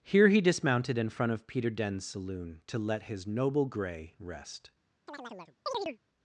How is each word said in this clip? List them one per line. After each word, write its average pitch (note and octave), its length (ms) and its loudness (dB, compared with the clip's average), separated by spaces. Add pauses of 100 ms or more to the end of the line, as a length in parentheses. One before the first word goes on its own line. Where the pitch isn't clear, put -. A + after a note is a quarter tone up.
Here G3+ 260 8
he G#3 120 6
dismounted C3+ 560 2
in A2+ 120 0
front A#2 220 0
of A2 140 -2
Peter A#2 240 -2
Den's G2+ 360 -4
saloon F2+ 640 -8
to A#2+ 120 -4
let G#2+ 240 -2
his G2 240 -8
noble C3+ 380 0
"Gray" F2+ 560 -6
rest. - 500 -14 (1500)